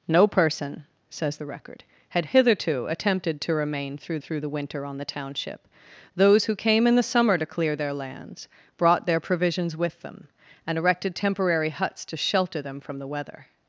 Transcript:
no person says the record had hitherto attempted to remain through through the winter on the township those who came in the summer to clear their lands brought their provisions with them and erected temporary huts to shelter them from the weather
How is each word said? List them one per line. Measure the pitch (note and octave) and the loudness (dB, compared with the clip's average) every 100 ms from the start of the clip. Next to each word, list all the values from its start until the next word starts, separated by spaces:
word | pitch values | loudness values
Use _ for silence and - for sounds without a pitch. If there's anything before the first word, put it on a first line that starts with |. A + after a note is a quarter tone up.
| - | 4
no | D#3+ G#3 | 4 6
person | - D#3+ - C#3+ D#3 C#3+ _ _ | 4 2 0 -8 -10 -16 _ _
says | - D3+ C#3+ | -6 -6 -4
the | D3 | -10
record | A2+ - - _ _ _ | -10 -14 -20 _ _ _
had | F3 D3+ | -4 4
hitherto | C4 A#3+ G#3+ - C#3 A#2 | 4 6 2 0 -2 -2
attempted | E3 G#3 F#3+ F3 D3+ | -2 0 0 -2 -4
to | - | -2
remain | D#3 D3+ D3 C#3 C#3+ | 0 0 -4 -6 -8
through | - D#3 | -6 -6
through | - D#3 | -4 -6
the | D3 | -4
winter | D3 C#3+ D3 | -4 -6 -6
on | C#3+ C#3 | -8 -8
the | |
township | C#3+ - C#3 C#3 - - _ _ - - - | -8 -8 -8 -8 -10 -12 _ _ -20 -20 -14
those | - G3+ G#3 | 4 6 6
who | - G#3 | 4 0
came | A3+ A3 A#3+ | 2 4 6
in | A#3+ | 4
the | |
summer | A#3+ A#3+ A#3 E3+ | 4 2 4 2
to | D#3 | -2
clear | - D#3+ D3 | -2 -2 0
their | D3 | -4
lands | C#3+ C3+ D#3 D#3 - - _ _ _ | -4 -8 -10 -14 -16 -18 _ _ _
brought | E3+ E3+ - | 4 4 2
their | E3 | -2
provisions | - F3 F3 F3 E3+ D#3 | 0 0 0 0 -4 -2
with | E3+ _ | -4 _
them | C#3+ - D3+ _ _ - - | -16 -16 -20 _ _ -14 -6
and | E3 | 0
erected | F3 F3 G3 F3+ | 2 0 -4 -2
temporary | G3+ G3 F#3 E3 D#3 | -2 0 0 0 -2
huts | C#3 F#3+ - - | -2 -6 -6 -12
to | D#3 | -6
shelter | - F#3+ F3+ D3+ | 0 0 0 -6
them | C#3 C#3 | -8 -10
from | - C#3 | -10 -10
the | C3+ | -6
weather | D3 D3 - C#3 _ | -8 -8 -14 -20 _